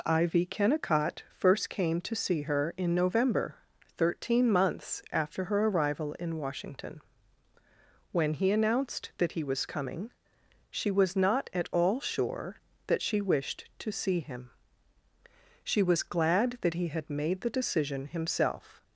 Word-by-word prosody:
I 160 +1 +4
V 175 +1 +2
Kennicott 205 - +1 0.2
first 190 +2 +4
came 170 -3 0
to 225 - -4
see 180 -7 0
her 145 +2 0
in 175 -1 0
November, 220 +8 +2 0.4
thirteen 235 +8 +2
months 190 -3 +1
after 155 +4 -1
her 210 +2 +2
arrival 150 -5 0
in 165 -2 -5
Washington. 135 -3 -7 1.1
When 155 -3 +2
he 190 +5 +1
announced 220 +5 +1
that 175 -2 +1
he 165 - -2
was 135 -2 -1
coming 160 - -5 0.6
she 205 - -1
was 190 -1 +3
not 195 +8 +2
at 175 -2 -2
all 180 +9 +2
sure - - -3 0.3
that 485 - +2
she 210 -2 +1
wished 150 -9 -1
to 215 - -5
see 185 -4 0
him. 125 -5 -10 1.1
She 205 - +2
was 175 -3 +3
glad 180 +9 +1
that 170 -2 +1
he 175 0 -1
had 160 -1 -5
made 155 +6 -1
the 235 - 0
decision 150 - -1
himself. 165 +1 -2
175 Hz, 145 wpm, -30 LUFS, 155-205 Hz, 1.1 s, I